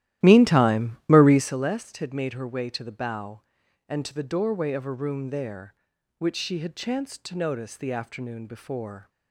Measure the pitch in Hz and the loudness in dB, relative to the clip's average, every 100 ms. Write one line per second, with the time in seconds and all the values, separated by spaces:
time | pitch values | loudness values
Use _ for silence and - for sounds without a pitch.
0 | _ _ 185 226 240 156 117 110 117 113 | _ _ 8 8 8 4 4 0 -4 -10
1 | - 156 143 139 - 131 139 220 - - | 6 8 8 6 2 -6 -6 -6 -10 -12
2 | 143 135 131 120 127 127 120 - 117 107 | -10 -6 -8 -8 -10 -8 -8 -10 -14 -10
3 | 120 110 104 107 _ _ _ _ _ 147 | -8 -8 -10 -16 _ _ _ _ _ -8
4 | 139 147 135 170 220 208 151 135 135 127 | -6 -10 -6 -4 -4 -4 -4 -4 -6 -6
5 | 143 139 135 143 123 101 98 _ _ _ | -6 -6 -6 -6 -8 -10 -16 _ _ _
6 | _ _ 170 165 - 180 165 - 233 262 | _ _ -6 -6 -8 -8 -8 -10 -8 -6
7 | 269 - - 180 165 127 110 - 135 120 | -8 -14 -12 -6 -6 -6 -10 -10 -8 -6
8 | 113 - 123 117 110 117 - 131 107 98 | -8 -12 -12 -12 -14 -16 -10 -10 -10 -14
9 | 101 _ _ | _ _ _